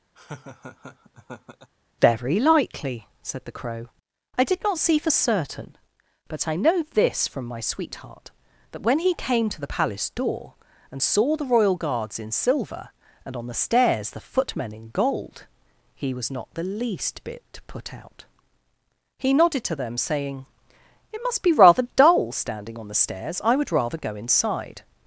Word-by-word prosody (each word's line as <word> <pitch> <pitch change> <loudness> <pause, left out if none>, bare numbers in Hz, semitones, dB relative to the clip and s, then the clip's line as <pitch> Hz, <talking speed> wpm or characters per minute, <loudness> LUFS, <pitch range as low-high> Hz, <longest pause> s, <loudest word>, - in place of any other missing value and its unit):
'Very 125 - +3
likely,' 200 - +1
said - - -7
the - - -12
crow, 115 0 -9 0.5
'I 255 - +4
did 370 +5 -2
not 405 -5 0
see 315 -1 +3
for 320 +2 -2
certain. 215 - 0 0.5
But 155 - -4
I 155 -1 -2
know 325 - +2
this 210 - +2
from 130 -3 -8
my 120 -1 -9
sweetheart, 115 - -7 0.4
that - - -12
when 255 +7 +3
he 365 +1 +2
came 235 -8 -1
to 160 - -8
the 140 - -7
palace 100 -7 -2
door - - -5 0.4
and 135 0 -9
saw 235 - +3
the 300 - -5
royal 225 -7 +4
guards 120 - -4
in 110 0 -10
silver, 255 - -1 0.4
and 130 -1 -9
on 120 0 -8
the 120 - -8
stairs 230 - +2
the - - -12
footmen 200 - -3
in 110 +1 -15
gold, - - -3 0.5
he 135 -1 -4
was 125 +1 -4
not 130 - -8
the 165 - -5
least 205 +2 -4
bit 480 +1 -13
put - - -11
out. - - -17 0.9
He 265 0 +1
nodded 310 -4 +4
to 165 - -1
them, 120 -4 -6
saying, 140 -2 -3 0.7
"It 435 - -8
must - - -2
be 355 -3 +5
rather 190 - +9
dull 310 +6 +6
standing 115 -1 -6
on 110 - -11
the 105 - -11
stairs; 100 - +1
I 235 +2 +5
would 290 -5 -2
rather 155 -1 0
go 110 -8 -6
inside!" 110 +4 0
170 Hz, 165 wpm, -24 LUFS, -, 0.9 s, rather